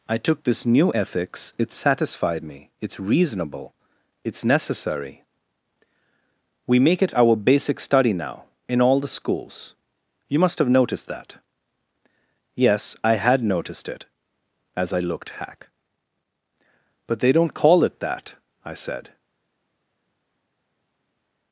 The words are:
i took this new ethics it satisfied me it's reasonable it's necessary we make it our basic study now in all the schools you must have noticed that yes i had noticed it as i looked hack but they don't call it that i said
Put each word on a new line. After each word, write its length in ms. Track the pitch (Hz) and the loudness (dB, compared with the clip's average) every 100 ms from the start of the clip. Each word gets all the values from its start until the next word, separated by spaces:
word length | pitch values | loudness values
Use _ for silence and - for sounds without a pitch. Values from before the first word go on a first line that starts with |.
| - | -6
i 100 | 117 | -2
took 260 | - 156 | 0 0
this 220 | - 117 | 0 0
new 280 | 120 120 175 | 2 4 4
ethics 600 | 113 98 90 90 - - - | 0 -2 -4 -6 -8 -10 -4
it 140 | 113 | -4
satisfied 720 | - 143 135 117 - 87 82 | 0 0 0 -2 -2 -2 -2
me 280 | 78 69 - _ | -8 -16 -20 _
it's 200 | 104 - | -10 -8
reasonable 720 | 98 139 165 104 78 67 67 _ _ _ _ _ | 0 2 2 -2 -6 -8 -14 _ _ _ _ _
it's 220 | 113 - | -10 -4
necessary 800 | 113 151 - 127 - 73 69 - _ _ _ _ _ _ _ _ _ _ _ _ _ _ - | 0 0 0 -4 -4 -6 -8 -14 _ _ _ _ _ _ _ _ _ _ _ _ _ _ 0
we 120 | 123 | 4
make 240 | 139 175 | 4 2
it 140 | 185 120 | 0 4
our 180 | 117 | 4
basic 460 | 110 104 143 - 139 | 4 4 2 2 -4
study 320 | - 135 123 | 0 2 2
now 320 | 90 71 57 - _ - | 0 -6 -10 -20 _ -4
in 120 | 123 | 2
all 200 | 123 139 | 2 2
the 80 | 101 | -2
schools 680 | - - 85 58 - - _ _ _ _ _ _ | -6 -4 -4 -6 -14 -16 _ _ _ _ _ _
you 100 | 147 | 0
must 200 | 180 - | 0 2
have 100 | 131 | 2
noticed 380 | 131 123 87 - | 4 2 -4 -8
that 300 | 76 - - _ _ _ _ _ _ _ _ _ _ _ | -14 -14 -20 _ _ _ _ _ _ _ _ _ _ _
yes 420 | - 123 104 - - | 2 2 2 -2 -2
i 120 | 113 | 0
had 280 | 110 110 131 | 2 2 2
noticed 460 | 110 90 80 82 - | 2 -2 -4 -10 -10
it 180 | 64 - _ _ _ _ _ _ | -12 -16 _ _ _ _ _ _
as 180 | - 139 | -6 -4
i 60 | 90 | -2
looked 400 | 87 80 - - | -2 -6 -10 -12
hack 300 | - - - _ _ _ _ _ _ _ _ _ _ _ _ _ - | -14 -14 -20 _ _ _ _ _ _ _ _ _ _ _ _ _ -6
but 140 | 113 | 0
they 120 | 123 | 2
don't 220 | 147 165 | 2 0
call 280 | - 151 175 | 2 4 6
it 160 | 113 _ | 2 _
that 340 | 78 62 - - _ _ | -6 -6 -12 -20 _ _
i 100 | - | -14
said 380 | 80 - 62 - _ _ _ _ _ _ _ _ _ _ _ _ _ _ _ _ _ _ _ _ _ _ _ _ | -10 -8 -10 -12 _ _ _ _ _ _ _ _ _ _ _ _ _ _ _ _ _ _ _ _ _ _ _ _